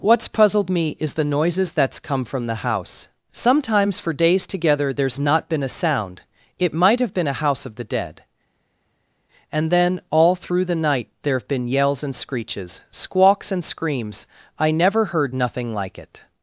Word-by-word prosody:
'What's 230 +2 +4
puzzled 210 -2 +3
me 170 -5 -1
is 155 -2 -3
the 145 -2 0
noises 170 +2 0
that's 135 - 0
come 135 -4 -3
from 120 0 -5
the 115 -2 -4
house. - - -4 0.2
Sometimes 220 -7 +2
for 165 - -3
days 170 +5 +3
together 150 -6 +1
there's 135 -1 -1
not 150 +3 +2
been 160 -3 -1
a 135 - -2
sound, 110 - -2 0.4
it 180 -3 0
might 190 +9 +4
have 245 -6 -1
been 175 -4 0
a 140 0 -3
house 140 -3 0
of 110 - -14
the 120 - -7
dead; 105 - -5 1.3
and 155 +2 -1
then, 175 0 +3
all 165 +3 +6
through 180 +1 -1
the 175 -1 -1
night, 145 -6 0
there've 130 -4 -1
been 125 -4 -2
yells 140 +1 +1
and 135 -3 -4
screeches, 100 -8 -6
squawks 195 +2 +3
and 180 -3 -1
screams, 130 -12 -5 0.3
I 155 0 +3
never 190 +8 +3
heard 145 -8 -1
nothing 125 -2 -2
like 100 -3 -5
it. - - -17
155 Hz, 180 wpm, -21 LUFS, 135-180 Hz, 1.3 s, all